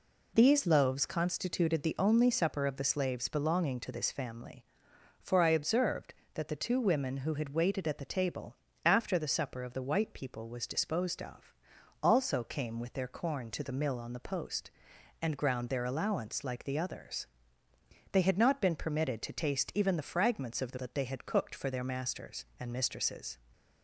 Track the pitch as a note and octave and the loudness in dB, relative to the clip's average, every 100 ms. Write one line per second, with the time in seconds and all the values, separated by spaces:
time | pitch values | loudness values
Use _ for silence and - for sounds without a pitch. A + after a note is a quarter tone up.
0 | _ _ _ G3 B3+ C#4+ E3+ D3+ C3+ C3+ | _ _ _ 6 8 6 6 6 6 2
1 | - F3 F3 - F3+ - E3 D#3 D#3 - | -2 -2 -2 -2 -4 0 2 2 0 2
2 | G3 A#3 B3 - D#3+ - C#3 C3+ C3+ - | 4 6 4 4 0 2 -2 0 -2 0
3 | C3+ B2+ - D3+ D3+ F3+ D#3+ B2+ - A#2+ | -2 -2 -2 0 2 2 0 -2 -4 -4
4 | - - B2 A#2 B2+ B2 _ _ _ - | -4 -4 -6 -8 -12 -14 _ _ _ -20
5 | - _ - F#3 E3 D#3+ C#3+ A#3 A3 G2+ | -20 _ 0 4 6 4 2 2 2 0
6 | - - _ - D3+ D3+ - B3+ A3 D3+ | -6 -20 _ -8 -4 -4 0 2 2 2
7 | C3+ C3+ C#3 D3 C#3+ D3 F3 G3 D#3+ C#3+ | 0 -2 -2 -2 -2 2 2 0 -2 -4
8 | C3+ - F#3 - - - _ _ E3 G#3 | -4 0 0 -2 -10 -14 _ _ 4 4
9 | - F3 D3+ - D3 B2+ B2 C3 B2+ E3+ | 4 0 0 -2 -2 -4 -6 -4 0 0
10 | A3 - C3 - A2+ A#2+ - C3+ - E3 | 0 -6 -10 -8 -10 -8 -6 -6 -2 -2
11 | F#3 - - - - _ _ - - _ | -2 -6 -10 -12 -20 _ _ -20 -20 _
12 | E3 A#3+ - C3 A#2 - A#2+ A#2 B2 C#3+ | 4 4 4 -2 -2 -4 -4 -4 -6 -4
13 | B2+ - E3+ C#3+ A2+ - C#3 C3 D3 B2 | -6 -4 -4 -4 -6 -6 -4 0 0 -2
14 | A#2 A#2+ - F#3 C3+ - - _ - - | -4 -8 -4 -4 -4 -8 -10 _ -20 -20
15 | - _ E3 C#3+ C#3+ B2 A#2+ B2+ B2 C#3 | -20 _ -4 0 0 0 -2 -2 0 -2
16 | G3+ F3 A2 - C3+ B2 - C#3+ F3+ - | 0 -2 -4 -6 -4 -6 -4 -2 -2 -6
17 | - - - _ _ _ _ _ _ - | -8 -10 -10 _ _ _ _ _ _ -20
18 | - F#3+ F3 F3+ A#3 C4+ F#3 D#3+ D#3+ D3+ | 0 2 4 4 4 4 0 0 -2 0
19 | D3+ A2+ - - D3+ C#3 - G#3 F#3+ F3 | 0 -2 -6 -2 -2 0 -2 0 2 0
20 | - F3 G#3+ - B2+ - B2+ B2+ B2 - | -2 0 0 0 -6 -4 -4 -4 -4 -4
21 | B2 C3+ - G#3 - - C3+ B2+ B2+ B2+ | -2 -6 0 0 0 -6 -4 -2 -4 -4
22 | B2 - - - - - B2 A#2+ C3 B2 | -4 -6 -10 -12 -16 -8 -6 -2 -4 -2
23 | - - - - _ _ _ _ | -4 -4 -12 -14 _ _ _ _